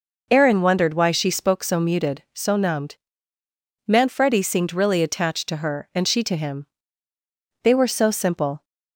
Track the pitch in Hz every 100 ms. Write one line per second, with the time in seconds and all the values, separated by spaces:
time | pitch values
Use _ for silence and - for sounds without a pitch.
0 | _ _ _ 254 277 202 180 185 165 156
1 | 170 165 185 - 190 190 - 175 170 175
2 | 151 139 _ - - 202 190 151 143 -
3 | _ _ _ _ _ _ _ _ - 214
4 | 254 - 269 226 190 185 175 175 202 180
5 | 160 - 170 - - 156 156 143 - 180
6 | 180 240 220 170 147 139 143 _ _ _
7 | _ _ _ _ _ _ 233 254 247 -
8 | 220 214 185 175 143 143 _ _ _